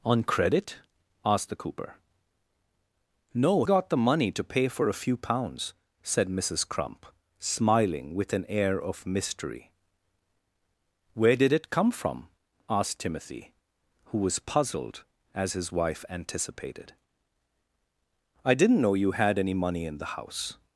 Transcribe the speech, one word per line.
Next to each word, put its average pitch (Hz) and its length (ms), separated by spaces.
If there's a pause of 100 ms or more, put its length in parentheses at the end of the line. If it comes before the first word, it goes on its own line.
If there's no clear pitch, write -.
"On 117 200
credit?" - 580 (420)
asked 104 260
the - 120
cooper. - 380 (1400)
"No, 143 320
got 185 260
the 151 100
money 120 340
to - 200
pay 131 160
for 131 220
a - 80
few 123 180
pounds," 117 580 (280)
said - 260
Missus 92 380
Crump, - 400 (320)
smiling, 95 760
with 98 200
an 95 120
air 98 360
of - 240
mystery. 92 680 (1400)
"Where 117 240
did 131 160
it 156 160
come 196 200
from?" 69 380 (400)
asked - 320
Timothy, 78 540 (520)
who - 120
was 95 260
puzzled, 85 600 (300)
as 95 200
his 87 180
wife 85 380
anticipated. - 840 (1500)
"I 127 100
didn't 190 280
know 98 180
you 98 120
had 104 260
any 95 160
money 87 320
in 76 120
the - 220
house." - 380 (180)